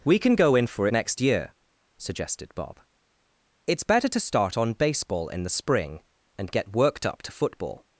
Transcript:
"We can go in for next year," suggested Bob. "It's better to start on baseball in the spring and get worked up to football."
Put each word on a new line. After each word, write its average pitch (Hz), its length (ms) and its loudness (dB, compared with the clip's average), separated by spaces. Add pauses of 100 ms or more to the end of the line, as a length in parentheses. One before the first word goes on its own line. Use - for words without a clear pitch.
"We 170 160 4
can 247 160 4
go 160 200 6
in 120 120 4
for 101 240 0
next 113 300 -2
year," 117 340 0 (420)
suggested - 580 -8
Bob. - 260 -10 (840)
"It's - 160 -2
better 240 260 2
to 240 120 -2
start 101 360 0
on 113 160 0
baseball 107 560 -2
in 90 140 -6
the 90 60 -4
spring 80 540 -2 (360)
and 98 120 -8
get 101 240 -4
worked 135 300 2
up - 180 -4
to - 100 -16
football." - 520 -6 (140)